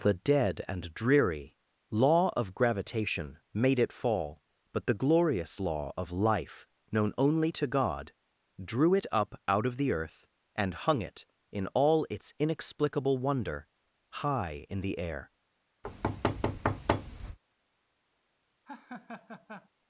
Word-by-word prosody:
The 105 0 +4
dead 140 +9 +2
and 90 -3 -6
dreary 110 - +2 0.3
law 155 +11 +5
of 95 -6 -2
gravitation 105 - 0 0.2
made 130 +5 +3
it 120 - +2
fall, 85 -11 -2 0.3
but - - -4
the - - +3
glorious 135 - +2
law 75 -7 -3
of 90 -2 -5
life, 100 -2 -1 0.2
known 105 0 +1
only 160 +4 +3
to 145 - 0
God, 130 - -1 0.5
drew 145 - +3
it 195 - +3
up 105 -2 0
out 100 +5 +3
of 125 -1 -1
the 140 0 +1
earth 80 -1 -5 0.3
and 95 -4 0
hung 85 - +1
it - - -9 0.3
in 95 -2 -4
all 150 +4 +4
its - - -2
inexplicable 145 -3 0
wonder 125 - -2 0.6
high 100 - -2
in 100 - -5
the 95 +1 -4
air. 80 -6 -7
110 Hz, 120 wpm, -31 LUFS, 90-140 Hz, 0.6 s, law